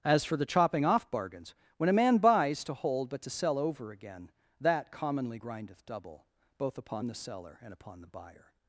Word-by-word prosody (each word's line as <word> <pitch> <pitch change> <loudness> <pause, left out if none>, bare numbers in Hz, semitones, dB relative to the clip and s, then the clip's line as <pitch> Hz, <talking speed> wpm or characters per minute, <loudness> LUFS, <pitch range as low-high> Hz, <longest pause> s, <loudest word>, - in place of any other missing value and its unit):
As 150 0 +4
for 160 - -1
the 145 -2 -1
chopping 170 -2 +3
off 230 +9 +2
bargains, 90 -3 -8 0.2
when 165 +2 +2
a - - +4
man 235 +3 +6
buys 210 -11 +4
to 155 - -7
hold 130 -1 -3
but 140 -1 -8
to - - -11
sell 140 +2 -1
over 140 -7 -4
again, 95 -4 -17 0.3
that 160 0 +1
commonly 140 -6 -5
grindeth 110 -4 -13
double, - - -13 0.3
both 135 -2 -5
upon 115 -1 -7
the 115 - -8
seller, - - -12
and - - -17
upon 90 - -19
the 85 - -20
buyer. - - -19
135 Hz, 200 wpm, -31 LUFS, 110-160 Hz, 0.3 s, man